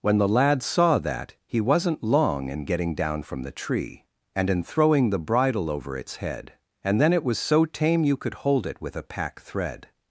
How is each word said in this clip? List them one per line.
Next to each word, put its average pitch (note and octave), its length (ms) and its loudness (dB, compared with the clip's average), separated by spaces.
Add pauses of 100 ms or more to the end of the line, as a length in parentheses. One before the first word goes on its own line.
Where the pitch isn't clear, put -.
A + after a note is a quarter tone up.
When G#2 160 4
the G#2 100 4
lad C3 360 2
saw E3+ 360 2
that, C#2+ 360 -6 (100)
he A#2 160 -2
wasn't E3 420 0
long G#2+ 460 0
in D2 160 -6
getting E2+ 300 0
down D#2 260 -2
from C2+ 220 -8
the C2 80 -8
tree, - 540 -6 (300)
and F#2+ 140 2
in F2+ 140 2
throwing D3+ 460 2
the F#2+ 100 0
bridle A2 500 0
over C#2 260 -4
its - 220 -10
head, C2+ 360 -8 (300)
and G2+ 160 2
then D#3 140 4
it F3 100 0
was A#2+ 140 0
so D#3+ 280 2
tame D#3+ 380 0
you C#3+ 140 2
could A2+ 160 -6
hold C#3 320 0
it - 160 -8
with D2 140 -8
a D#2+ 80 -6
pack - 380 -8
thread. D#2+ 480 -6 (200)